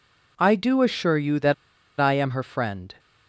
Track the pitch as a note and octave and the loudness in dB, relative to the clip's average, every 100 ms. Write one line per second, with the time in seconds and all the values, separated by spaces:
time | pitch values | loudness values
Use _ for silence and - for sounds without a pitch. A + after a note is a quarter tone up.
0 | _ _ _ - F#3 G#3+ A#3 C4 B3+ - | _ _ _ 0 2 2 0 2 0 0
1 | F3 D#3 D3 D3 C#3+ D3 _ _ _ - | 0 0 0 0 0 0 _ _ _ -2
2 | C#3 C#3 C3+ B2+ B2+ - A2+ F#2+ F#2 - | 0 2 -2 -4 -6 -4 -4 -6 -14 -20
3 | _ _ | _ _